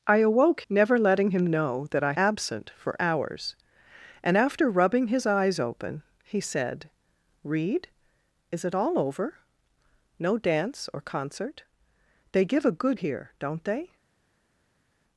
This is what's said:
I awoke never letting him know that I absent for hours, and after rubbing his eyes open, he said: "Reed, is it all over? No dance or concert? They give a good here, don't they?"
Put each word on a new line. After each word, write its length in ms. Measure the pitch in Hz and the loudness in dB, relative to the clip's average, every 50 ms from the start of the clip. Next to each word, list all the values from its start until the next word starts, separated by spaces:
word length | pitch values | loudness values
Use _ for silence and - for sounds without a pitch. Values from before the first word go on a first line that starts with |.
| _ | _
I 100 | - 208 | 4 4
awoke 440 | 220 220 220 220 240 277 339 330 - - _ | 6 6 4 4 6 4 4 4 0 -4 _
never 280 | 196 196 214 208 254 | 2 2 4 4 4
letting 340 | 240 220 190 190 190 196 208 | 4 6 4 4 4 2 2
him 180 | 180 185 180 | 2 2 2
know 400 | 170 160 160 156 135 120 127 147 151 | 2 2 2 0 0 -2 -4 -4 -2
that 120 | - 143 143 | -2 0 0
I 100 | 143 143 | 0 0
absent 540 | 175 190 208 214 - - - 117 107 - - - | 2 2 2 0 -2 -6 -6 -6 -8 -10 -14 -20
for 220 | - - 123 - - | -8 -6 -6 -4 -2
hours, 540 | 175 170 165 147 117 - - - - - - _ _ _ _ _ _ _ - - - - - - - | -2 0 0 -2 -4 -6 -8 -10 -12 -14 -14 _ _ _ _ _ _ _ -20 -20 -20 -20 -20 -6 -2
and 140 | 175 180 | 2 2
after 320 | 202 240 285 - - 330 254 | 4 2 2 0 0 0 2
rubbing 380 | 190 180 180 190 214 247 262 | 4 4 4 4 4 0 0
his 180 | 208 233 262 - | 0 0 0 0
eyes 340 | 220 202 196 190 196 180 156 | 2 2 2 2 2 0 0
open, 440 | 123 120 - _ - - 147 151 - _ _ _ _ | -2 -4 -4 _ -8 -8 -8 -10 -14 _ _ _ _
he 180 | _ - 202 | _ -6 -6
said: 480 | - - - 156 127 127 131 165 - - _ _ _ _ _ _ _ _ _ _ - | -6 -4 -4 -4 -4 -4 -6 -8 -14 -20 _ _ _ _ _ _ _ _ _ _ -8
"Reed, 460 | 143 156 160 160 185 262 370 - _ _ _ _ _ _ _ _ _ _ _ _ _ | -4 -4 -2 -2 -2 -4 -4 -6 _ _ _ _ _ _ _ _ _ _ _ _ _
is 140 | - 165 - | -10 -6 -4
it 100 | 175 180 | -2 -2
all 220 | 185 214 311 359 226 | 0 -2 0 0 0
over? 360 | 147 139 139 - 196 302 - _ _ _ _ _ _ _ _ _ _ _ _ _ _ _ _ _ | -2 -2 -2 -4 -6 -6 -8 _ _ _ _ _ _ _ _ _ _ _ _ _ _ _ _ _
No 180 | 165 180 220 | -2 -2 -2
dance 520 | 226 - 185 160 151 170 240 277 - - - - | 0 0 0 0 0 0 -4 -6 -10 -14 -10 -10
or 80 | 139 | -12
concert? 600 | - - - 139 135 139 - - 190 269 - - - _ _ _ _ _ _ _ _ _ _ _ _ _ | -10 -6 -6 -6 -6 -6 -8 -8 -10 -10 -10 -14 -20 _ _ _ _ _ _ _ _ _ _ _ _ _
They 140 | - 190 190 | 0 0 2
give 200 | 175 262 302 285 | 2 2 2 2
a 60 | 262 | 2
good 280 | 170 - - 262 262 | 0 2 -2 -2 -2
here, 380 | - 185 151 127 - - - _ _ | 0 -4 -4 -4 -6 -10 -14 _ _
don't 260 | - 139 156 165 _ | -8 -6 -6 -6 _
they?" 260 | 202 208 277 349 - _ _ _ _ _ _ _ _ _ _ _ _ _ _ _ _ _ _ _ _ _ _ _ _ _ | -6 -6 -6 -6 -12 _ _ _ _ _ _ _ _ _ _ _ _ _ _ _ _ _ _ _ _ _ _ _ _ _